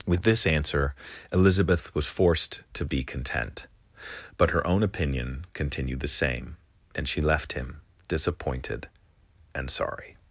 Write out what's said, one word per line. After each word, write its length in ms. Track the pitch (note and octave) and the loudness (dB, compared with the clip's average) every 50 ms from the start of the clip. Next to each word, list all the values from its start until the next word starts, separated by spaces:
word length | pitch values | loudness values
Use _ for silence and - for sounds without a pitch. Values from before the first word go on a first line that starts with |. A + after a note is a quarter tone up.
| - | 2
With 180 | - F2+ F2+ F2 | 0 0 2 4
this 220 | A2 A2 A2 - | 4 4 4 4
answer 480 | D#2+ D#2 D2+ C#2+ - - C#2+ C#2+ C#2 - - - - - - - - | 2 2 2 0 0 0 0 0 0 -4 -8 -16 -18 -18 -18 -10 -2
Elizabeth 600 | - F2+ F#2+ G2 F2+ G2 F#2 D#2 F2+ E2 - - - | 2 6 6 6 6 6 4 4 2 0 0 -6 -4
was 160 | D2+ D2+ - | -4 -4 -2
forced 540 | - - F#2+ F2 D#2+ - - - - - - _ - | 0 2 4 4 4 4 0 -2 -4 -12 -12 _ -8
to 120 | - F2 | -8 -6
be 200 | C#2+ - C2+ C2 | -2 -2 -4 -4
content; 640 | - - C2+ B1 - - B1 A#1 - - - - - _ _ _ _ _ - - - - - - - - | -4 -8 -6 -6 -4 -4 -4 -6 -6 -10 -14 -16 -16 _ _ _ _ _ -18 -16 -14 -14 -14 -16 -16 2
but 140 | - F2+ - | 2 2 4
her 140 | - E2 - | 4 0 2
own 180 | E2+ F2+ G2+ G#2+ | 2 2 2 2
opinion 640 | G2+ - - E2+ C#2+ C2+ B1 A#1+ B1+ C2 C#2+ E2 - _ | 0 0 -2 -2 -2 -2 -4 -4 -6 -8 -10 -10 -12 _
continued 460 | - D#2 C#2+ - - C2 B1+ B1+ C2 | -4 -2 -2 0 -2 -2 -4 -4 -2
the 80 | - | 0
same, 500 | - - - - C2 B1 A#1+ B1 B1+ D#2 _ _ _ _ _ _ _ _ | 2 2 2 2 0 -2 -4 -8 -12 -14 _ _ _ _ _ _ _ _
and 120 | - C#2+ | -4 -2
she 140 | - - D#2+ | -2 0 2
left 320 | D2+ D2+ D#2 D2+ - - - | 2 2 2 2 0 -6 -6
him 280 | - C2 C2 - - - _ _ _ _ | -8 -8 -8 -12 -16 -20 _ _ _ _
disappointed 800 | - F2 F2 - F2+ E2 _ - D2 B1+ B1+ - - - - - - _ - _ _ _ _ _ _ _ _ - _ _ | -4 -2 0 0 0 -2 _ -4 -4 -4 -4 -4 -6 -6 -8 -8 -16 _ -20 _ _ _ _ _ _ _ _ -20 _ _
and 160 | - C2+ - | -6 0 0
sorry. 460 | - - - - - - - - - - _ _ | 2 2 2 -4 -4 -10 -14 -18 -20 -20 _ _